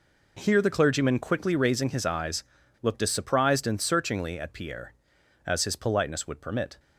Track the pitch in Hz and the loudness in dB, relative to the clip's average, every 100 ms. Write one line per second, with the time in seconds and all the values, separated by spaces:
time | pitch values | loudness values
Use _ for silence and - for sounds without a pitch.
0 | _ _ _ - - 208 196 - 151 139 | _ _ _ -4 2 4 4 4 4 4
1 | 131 127 - 170 185 160 127 120 135 127 | 2 2 0 -2 0 2 2 2 0 0
2 | 98 82 80 - - _ _ _ 113 - | -2 -2 -4 -6 -10 _ _ _ -4 0
3 | 107 - - 131 135 139 120 107 - 170 | -2 -2 0 2 4 2 0 -2 0 0
4 | - 101 85 85 80 - 82 60 60 _ | 0 -4 -4 -6 -10 -8 -10 -10 -14 _
5 | _ _ _ _ - 87 - 87 117 104 | _ _ _ _ -4 -2 -2 -2 0 0
6 | 76 78 - 73 80 117 92 - _ | 0 -4 -8 -10 -6 -4 -6 -10 _